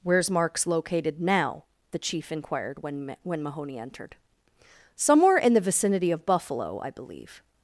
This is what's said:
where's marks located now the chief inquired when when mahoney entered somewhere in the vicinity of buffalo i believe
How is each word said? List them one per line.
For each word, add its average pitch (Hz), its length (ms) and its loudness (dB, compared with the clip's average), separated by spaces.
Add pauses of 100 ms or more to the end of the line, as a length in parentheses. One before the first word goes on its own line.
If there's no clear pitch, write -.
where's 180 280 4
marks 170 340 0
located 160 560 -2
now 170 440 0 (260)
the 170 80 -6
chief - 320 -6
inquired 139 500 -6
when 143 400 -8
when 165 220 -6
mahoney 143 340 -8
entered - 380 -14 (800)
somewhere 349 420 6
in 247 160 4
the 220 80 6
vicinity 185 480 0
of 165 160 -2
buffalo 117 560 -2
i 135 80 -8
believe - 540 -18 (200)